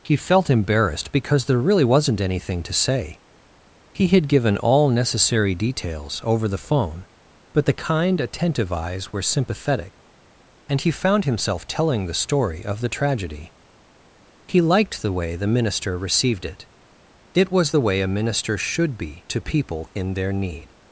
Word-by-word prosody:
He 155 - +2
felt 180 +5 +2
embarrassed 110 - +1
because 140 -1 +1
there 130 -3 +2
really 195 +1 +4
wasn't 130 -4 +3
anything 90 -2 -3
to - - -9
say. - - +1 0.7
He 190 - +2
had 185 -4 +4
given 120 -8 +3
all 145 +6 +4
necessary 115 -4 +3
details 85 - -5
over 110 -1 0
the 100 -2 -3
'phone, 95 - -2 0.5
but 150 -2 +2
the 140 - 0
kind, 170 +3 +1
attentive 140 - -2
eyes 90 +2 -6
were 100 - -5
sympathetic, 120 +2 -1 0.7
and 140 -1 -1
he 170 - +2
found 195 +7 +1
himself 105 -9 -2
telling 140 - -1
the 85 - -7
story 100 - -1
of 105 +2 -5
the 120 - -2
tragedy. 90 - -4 0.9
He 180 -2 +4
liked 190 +5 +2
the 105 - -2
way 85 -2 -4
the 100 +3 -4
minister 105 -5 0
received 95 +2 +1
it. - - -11 0.7
It 185 +1 +3
was 175 -5 +2
the 155 - +3
way 95 -6 +1
a 95 - -1
minister 105 +2 -1
should 155 - -1
be 85 0 -11
to - - -3
people 85 - -4
in 95 -1 -5
their 95 0 -3
need. 95 -6 -6
115 Hz, 165 wpm, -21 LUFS, 95-145 Hz, 0.9 s, really